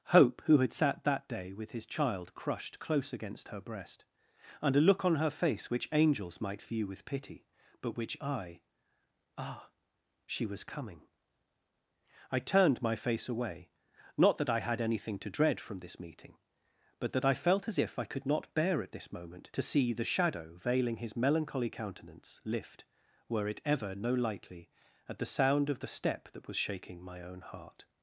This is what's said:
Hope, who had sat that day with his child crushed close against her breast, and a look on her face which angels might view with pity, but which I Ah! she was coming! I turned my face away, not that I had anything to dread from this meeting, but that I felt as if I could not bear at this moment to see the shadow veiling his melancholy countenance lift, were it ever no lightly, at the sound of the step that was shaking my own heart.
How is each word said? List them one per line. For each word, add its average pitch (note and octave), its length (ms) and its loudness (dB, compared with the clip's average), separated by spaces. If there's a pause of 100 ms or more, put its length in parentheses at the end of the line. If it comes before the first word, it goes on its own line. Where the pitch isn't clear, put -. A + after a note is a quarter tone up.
Hope, D#3 400 8
who D#3 120 8
had B2+ 160 4
sat - 300 0
that C#3 240 0
day F#2+ 260 -6
with G#2+ 180 -8
his A2+ 140 -6
child G#2 480 -2
crushed - 460 -6
close D3 340 -2
against G#2 360 -8
her G2+ 120 -8
breast, G#2 420 -10 (580)
and C3+ 140 2
a C#3+ 60 8
look F#3 240 4
on F3 100 4
her D3+ 140 0
face C#3 400 -2
which B2 220 -2
angels C#3+ 500 2
might G#2 200 -4
view A2 260 -2
with F#2+ 180 -10
pity, - 400 -8 (360)
but A#2 160 -4
which A2+ 220 -4
I G#2 420 -6 (760)
Ah! C3+ 320 -10 (560)
she - 200 -4
was G2 200 -8
coming! G#2 380 -10 (1300)
I C3 80 0
turned E3 420 4
my A2+ 140 2
face A#2 340 -2
away, A2 400 -4 (480)
not F3+ 220 6
that B2+ 100 0
I A#2 100 2
had A2+ 220 0
anything A2+ 380 -2
to - 100 -8
dread D3 300 2
from - 180 -10
this F2 220 -12
meeting, - 360 -14 (640)
but A#2+ 140 -2
that C3 120 2
I C3+ 80 6
felt F#3+ 340 2
as F#3+ 120 0
if A2 180 0
I A#2 80 -2
could - 200 -8
not - 280 0
bear D#3+ 300 2
at - 80 -10
this - 200 -12
moment F2 420 -10
to - 80 0
see B2+ 320 2
the A2 120 -2
shadow F2+ 500 -2
veiling A#2+ 420 0
his G#2+ 180 -6
melancholy C#3 540 2
countenance F2 720 -10
lift, A2 400 -6 (460)
were G#2+ 180 0
it G#2+ 180 -6
ever A2 300 0
no G#2+ 180 0
lightly, G#2+ 560 -4 (380)
at A#2 120 -8
the B2 60 0
sound C#3 440 2
of C3+ 100 -2
the - 80 -6
step - 440 -4
that - 160 -12
was G2+ 100 -6
shaking F2+ 460 -6
my F2+ 180 -10
own F2+ 200 -10
heart. - 440 -14 (180)